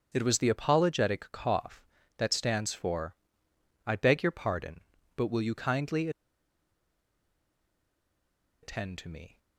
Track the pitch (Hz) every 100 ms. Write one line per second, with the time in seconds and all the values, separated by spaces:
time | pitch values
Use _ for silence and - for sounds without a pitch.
0 | _ 127 117 117 123 107 - 151 175 156
1 | 104 101 - - 123 101 - - _ _
2 | _ - 113 - 123 107 104 - 90 85
3 | 80 _ _ _ _ _ _ _ - 110
4 | 127 147 175 - 110 87 - 82 _ _
5 | _ - 117 113 110 113 - 131 147 156
6 | 160 - _ _ _ _ _ _ _ _
7 | _ _ _ _ _ _ _ _ _ _
8 | _ _ _ _ _ _ - - 98 90
9 | 87 78 85 _ _